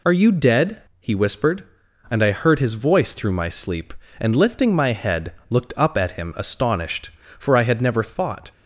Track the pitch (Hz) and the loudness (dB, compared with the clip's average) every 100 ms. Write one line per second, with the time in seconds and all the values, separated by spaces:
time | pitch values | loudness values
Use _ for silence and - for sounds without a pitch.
0 | - 180 214 180 127 117 180 220 _ _ | 2 4 4 4 4 4 0 -4 _ _
1 | - 98 104 - - 190 - _ _ _ | -6 0 0 0 -2 -2 -12 _ _ _
2 | - 113 104 98 165 151 131 110 131 185 | -4 0 0 2 2 4 2 0 2 2
3 | - - 107 90 85 - - 85 - - | 2 -2 -2 -2 -4 -6 -6 -6 -8 -18
4 | - - 113 117 220 - 247 175 135 110 | -18 -4 0 2 2 2 0 2 0 -2
5 | 110 82 80 - _ 120 - - 147 104 | -2 -4 -6 -14 _ -2 -2 -2 0 0
6 | 90 - 85 82 - - 123 98 80 - | -4 -6 -10 -6 -6 -2 -2 -2 -4 -10
7 | - - - - - 127 117 117 127 113 | -12 -20 -20 -10 0 2 2 0 0 0
8 | 107 - 175 101 - _ | -4 -4 -6 -6 -14 _